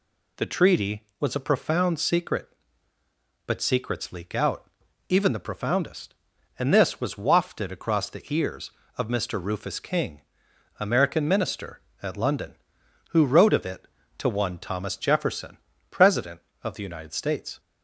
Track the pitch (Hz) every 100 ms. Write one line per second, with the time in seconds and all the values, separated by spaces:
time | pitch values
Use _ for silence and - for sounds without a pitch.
0 | _ _ _ - 107 - 190 175 101 104
1 | _ _ 143 139 - 135 - 165 180 160
2 | - 170 170 117 - _ _ _ _ _
3 | _ _ _ _ - - - 127 - 90
4 | - 87 87 113 147 98 _ _ _ _
5 | _ 185 190 107 - 95 127 185 160 -
6 | - _ _ _ _ - 131 202 196 -
7 | 120 - 107 170 - - 95 92 - 104
8 | - 95 - 151 127 67 - _ _ -
9 | 107 120 - 104 90 107 - - - 180
10 | 113 76 _ _ _ _ _ _ 101 120
11 | 139 160 147 196 180 - - - _ _
12 | 98 95 120 143 - - _ _ _ _
13 | _ 165 139 147 208 143 95 95 _ _
14 | _ - 127 101 95 87 - 92 95 -
15 | - 151 135 - - - _ _ _ -
16 | 190 160 87 85 _ _ 113 101 98 82
17 | 80 - 147 151 - - _ _